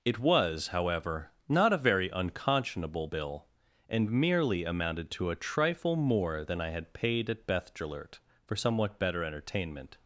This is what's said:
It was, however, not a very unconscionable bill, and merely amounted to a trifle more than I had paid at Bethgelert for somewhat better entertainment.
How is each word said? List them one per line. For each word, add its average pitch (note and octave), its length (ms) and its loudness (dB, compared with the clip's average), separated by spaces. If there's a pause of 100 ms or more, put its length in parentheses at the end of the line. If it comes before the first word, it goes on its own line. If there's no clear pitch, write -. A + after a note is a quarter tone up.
It A#2+ 140 0
was, A#2 520 2
however, E2+ 600 -2 (180)
not F#3+ 260 4
a D3 120 -2
very F#2+ 240 4
unconscionable F2+ 960 -2
bill, D2 420 -6 (420)
and A2 200 0
merely C3 540 2
amounted E2 500 -2
to F2 180 -2
a E2+ 60 -2
trifle E3+ 600 0
more F#2+ 480 2
than E2+ 180 -2
I E2 80 -2
had E2 240 -6
paid A#2 380 -2
at - 160 -6
Bethgelert D#2 720 -6 (280)
for G#2+ 100 -2
somewhat A2 420 0
better F2 260 0
entertainment. D2+ 720 -6 (100)